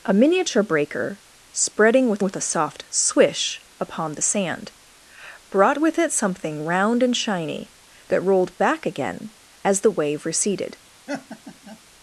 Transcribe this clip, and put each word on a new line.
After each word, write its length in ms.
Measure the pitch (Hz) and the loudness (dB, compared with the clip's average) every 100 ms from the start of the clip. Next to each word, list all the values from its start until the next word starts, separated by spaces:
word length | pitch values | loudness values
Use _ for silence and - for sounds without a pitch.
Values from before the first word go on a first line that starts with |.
A 120 | - | 2
miniature 480 | 196 285 370 359 233 | 4 6 4 2 0
breaker, 580 | 214 156 147 - 113 202 - - - | 2 0 -2 -4 -6 -8 -20 -20 -14
spreading 580 | - - - 220 254 254 | -4 -4 4 4 6 2
with 140 | 202 | 0
with 140 | 190 160 | -2 -2
a 120 | - | -4
soft 360 | 175 151 - - | -2 -2 -6 -8
"swish" 760 | - - 294 196 - - - - - | -2 0 4 4 2 -6 -8 -16 -10
upon 320 | 190 - 160 | -10 -6 -8
the 100 | 147 | -4
sand 520 | - 208 175 - - - - - - - - - - | -2 -2 -4 -6 -12 -20 -20 -20 -20 -20 -20 -20 -4
brought 300 | 196 208 285 | 2 4 4
with 200 | 320 320 | 0 0
it 140 | 320 | -2
something 520 | - 202 185 160 151 | 0 -2 -4 -8 -6
round 380 | 151 180 208 240 | -2 0 2 2
and 120 | 247 240 | 2 0
shiny 560 | - 185 151 139 - - - - - | -2 -2 -4 -8 -12 -20 -20 -20 -2
that 120 | 180 | 0
rolled 340 | 180 190 180 - | 2 2 2 0
back 280 | 208 311 - | 0 0 -6
again 440 | 151 117 90 214 - - - | -6 -8 -8 -14 -18 -20 -4
as 180 | 190 190 | 0 2
the 80 | 226 | 2
wave 340 | 175 147 147 | 2 -2 -4
receded. 540 | 165 160 208 185 - - - - - 285 - 226 - - 202 220 - - | -4 -2 -2 -4 -6 -12 -20 -20 -12 -12 -12 -20 -20 -20 -20 -20 -20 -20